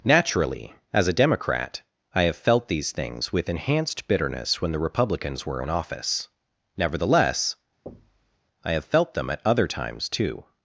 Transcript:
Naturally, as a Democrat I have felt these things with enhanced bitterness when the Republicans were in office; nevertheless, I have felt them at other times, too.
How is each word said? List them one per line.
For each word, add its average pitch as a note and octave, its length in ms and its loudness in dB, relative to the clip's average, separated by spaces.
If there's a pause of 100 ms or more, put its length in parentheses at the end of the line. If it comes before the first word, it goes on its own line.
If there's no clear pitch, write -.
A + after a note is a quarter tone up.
Naturally, D2+ 680 2 (180)
as G2 160 4
a F2+ 60 2
Democrat D#2 680 0 (340)
I F2+ 80 4
have E2+ 140 2
felt A#2+ 320 2
these D#2 220 -2
things A#1+ 420 -6
with F2+ 160 0
enhanced C#3+ 580 -2
bitterness C2+ 540 -2
when E2 100 0
the D#2 80 -2
Republicans D#2 640 -2
were C2 160 -4
in C2+ 60 -4
office; - 640 -4 (480)
nevertheless, E2+ 800 2 (1080)
I E2+ 80 0
have D#2 100 0
felt E3+ 300 2
them C2 160 -4
at C#2+ 160 -4
other A2 220 4
times, A#1 420 -6
too. C#2 340 -2 (200)